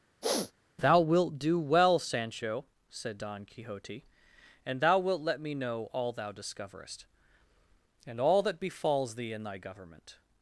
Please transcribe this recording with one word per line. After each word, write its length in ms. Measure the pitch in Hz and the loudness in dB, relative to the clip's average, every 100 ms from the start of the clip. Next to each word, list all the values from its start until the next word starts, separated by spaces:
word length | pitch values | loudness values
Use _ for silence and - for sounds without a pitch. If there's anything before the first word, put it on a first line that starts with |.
| _ _ - 523 170 _ _ - | _ _ -2 -2 -4 _ _ 0
"Thou 220 | 131 175 | 6 6
wilt 360 | 156 175 170 147 | 6 4 4 0
do 220 | 147 175 | 0 0
well, 380 | 147 160 180 170 | 4 6 6 4
Sancho," 640 | - 123 113 - 113 113 - _ _ | 2 -4 -4 -6 -4 -4 -8 _ _
said 320 | - 120 101 | -10 -10 -8
Don 280 | 104 104 101 | -8 -10 -12
Quixote, 580 | - 117 98 - 104 _ _ _ _ - _ | -16 -12 -12 -12 -14 _ _ _ _ -20 _
"and 160 | - 131 | -8 2
thou 200 | 156 190 | 4 4
wilt 220 | 185 175 | 2 0
let 180 | 156 147 | -2 -2
me 160 | 151 143 | -4 -4
know 300 | 123 117 107 | -4 -4 -4
all 260 | 131 123 | -4 -4
thou 180 | 117 107 | -4 -8
discoverest, 760 | 101 - - 98 92 - - - _ _ _ _ _ _ _ _ _ - | -8 -12 -10 -12 -12 -16 -16 -18 _ _ _ _ _ _ _ _ _ -14
and 140 | 117 | 0
all 240 | 139 196 | 4 4
that 160 | 202 170 | 2 -2
befalls 560 | 185 - 160 143 127 110 | -8 -2 0 2 0 -6
thee 160 | 117 | -6
in 100 | 110 | -6
thy 160 | 107 98 | -8 -10
government." 600 | 95 101 87 78 - - _ _ | -12 -14 -18 -20 -20 -20 _ _